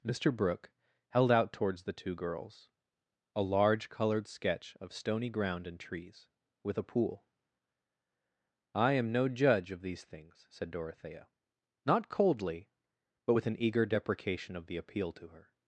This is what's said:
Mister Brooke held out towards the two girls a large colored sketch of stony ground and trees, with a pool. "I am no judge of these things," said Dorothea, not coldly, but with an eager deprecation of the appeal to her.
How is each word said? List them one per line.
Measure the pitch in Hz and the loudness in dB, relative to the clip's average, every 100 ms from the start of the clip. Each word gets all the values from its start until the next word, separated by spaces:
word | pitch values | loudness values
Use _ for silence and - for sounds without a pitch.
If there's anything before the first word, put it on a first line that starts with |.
Mister | 117 127 160 | -6 0 0
Brooke | 113 95 87 - _ _ _ _ | 2 0 0 -10 _ _ _ _
held | 123 127 | 2 6
out | 117 104 | 6 4
towards | - 101 92 | 0 -2 -2
the | - | -8
two | - 98 | -6 -6
girls | 87 87 82 104 - _ _ _ _ _ _ _ | -4 -4 -6 -10 -16 _ _ _ _ _ _ _
a | 107 | -2
large | 95 98 104 110 - | 2 6 6 4 -2
colored | - 110 107 104 | -2 0 0 -4
sketch | - 98 85 - - | -4 -2 -2 -6 -16
of | 92 | -14
stony | - - 110 120 | -6 -4 -2 -2
ground | 110 98 87 | -2 -2 -2
and | 90 87 | -8 -12
trees, | - 87 87 - _ _ _ _ | -10 -10 -10 -20 _ _ _ _
with | 101 98 | -6 -4
a | |
pool. | 98 123 110 101 _ _ _ _ _ _ _ _ _ _ _ _ _ _ _ | -2 -2 -2 -4 _ _ _ _ _ _ _ _ _ _ _ _ _ _ _
"I | 101 123 | 2 4
am | 139 113 | 4 2
no | 120 135 | 0 0
judge | 123 139 107 90 | 2 4 4 0
of | 92 | -8
these | 95 87 | -8 -8
things," | - 80 80 _ _ | -12 -18 -20 _ _
said | - 85 | -10 -8
Dorothea, | 85 80 80 82 80 - _ _ _ _ _ | -6 -8 -10 -14 -14 -20 _ _ _ _ _
not | 135 208 208 | 0 0 0
coldly, | - 196 120 92 85 - _ _ _ _ _ | 2 2 2 -2 -6 -12 _ _ _ _ _
but | - | 2
with | 117 113 | 2 2
an | 110 | 0
eager | 117 113 | 2 2
deprecation | 110 107 - 101 - 90 - 90 | 2 0 0 -4 -2 -4 -6 -12
of | 82 | -8
the | 85 | -8
appeal | - 104 90 | -6 -4 -4
to | - 82 | -6 -18
her. | 80 _ _ | -20 _ _